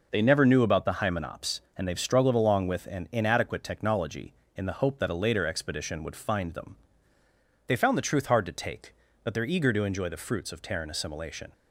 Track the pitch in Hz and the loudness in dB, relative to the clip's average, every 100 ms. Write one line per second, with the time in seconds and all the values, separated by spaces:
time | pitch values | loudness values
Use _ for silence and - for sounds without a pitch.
0 | _ 104 113 143 131 131 113 95 95 90 | _ 2 6 8 8 6 6 4 2 -2
1 | 98 85 69 - - - _ - 92 87 | -2 -2 -6 -8 -8 -8 _ -6 -4 -4
2 | - 127 131 120 110 98 90 90 - 92 | 2 4 4 4 4 4 2 -4 -6 -10
3 | 85 117 110 117 107 87 - 90 107 107 | -4 -2 2 2 0 -4 -6 -4 0 0
4 | 78 69 50 _ _ - 95 87 139 135 | -2 -8 -14 _ _ -6 -6 0 -2 0
5 | 90 87 110 107 80 - - 76 - 82 | -4 0 0 0 -2 -4 -8 -8 -6 -8
6 | 76 - - 104 85 82 - - _ _ | -8 -8 -4 -4 -4 -8 -14 -20 _ _
7 | _ _ _ _ _ _ - 127 262 214 | _ _ _ _ _ _ -4 2 2 2
8 | - 147 - 120 85 - - 62 - _ | 0 -2 2 2 2 -8 -8 -10 -16 _
9 | _ _ 117 110 117 180 135 104 101 95 | _ _ -6 -4 -2 2 2 2 0 -2
10 | 90 80 - 107 82 80 - 92 78 78 | -4 -6 -6 -6 -6 -14 -6 -6 -6 -8
11 | 85 76 80 - - _ _ | -8 -8 -10 -10 -14 _ _